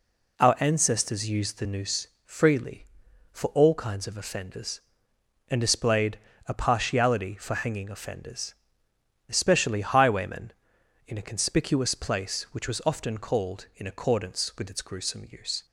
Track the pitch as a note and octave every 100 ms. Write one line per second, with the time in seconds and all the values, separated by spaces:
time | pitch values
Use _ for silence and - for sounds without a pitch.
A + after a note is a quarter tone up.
0 | _ _ _ _ B2+ - C#3+ D#3 - A2+
1 | - G#2 G#2+ G#2 G2+ - G#2 G2 G2 -
2 | - _ _ - D#3+ C#3 - - - -
3 | - - - - - C#3+ D3+ D#3+ A2+ F#2+
4 | - G#2+ - G2+ F#2 A2+ A2+ - _ _
5 | _ _ _ _ _ B2+ A#2 - A#2+ A2
6 | G#2+ G#2+ _ _ - A2+ - A2+ - B2
7 | B2 A2+ G2 G2+ - G#2 - G#2+ G2 G2+
8 | - F#2 F#2 - - _ _ _ _ _
9 | _ _ - - - F3+ C3 G#2+ G2+ C3
10 | C3+ G2+ F#2+ - G#2+ _ _ _ _ _
11 | - A2 - G#2 - E3 - C#3 B2+ -
12 | - G#2 F#2+ - - A2+ - A2+ - C#3+
13 | - G#2+ - A#2+ F#2 F#2+ - - F#2+ -
14 | - A2+ F#2 - - - G2+ - - F#2+
15 | - G#2 G#2 - - - _